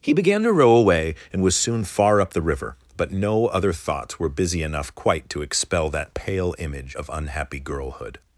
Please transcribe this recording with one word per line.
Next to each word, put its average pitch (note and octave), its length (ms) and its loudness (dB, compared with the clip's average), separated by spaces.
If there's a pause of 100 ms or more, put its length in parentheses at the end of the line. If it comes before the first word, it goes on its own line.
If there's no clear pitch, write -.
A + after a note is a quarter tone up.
He D4 120 2
began G3+ 300 4
to A3+ 100 2
row B2+ 220 8
away E2+ 380 4 (180)
and F#2+ 120 0
was F#2 120 4
soon A#2 280 -2
far G#2 360 2
up F#2+ 140 -2
the F2+ 100 -2
river; C#2+ 360 -4 (180)
but D#2+ 160 -4
no G#2+ 360 0
other F#2+ 260 0
thoughts - 440 -6
were E2 120 -2
busy E2+ 340 -2
enough D2+ 320 -6
quite E2+ 360 0
to D2 100 -8
expel D#2 480 -2
that D2+ 260 -6
pale F#2 460 -4
image C#2 360 -10
of - 200 -10
unhappy D2 460 -8
girlhood. C2+ 580 -10 (200)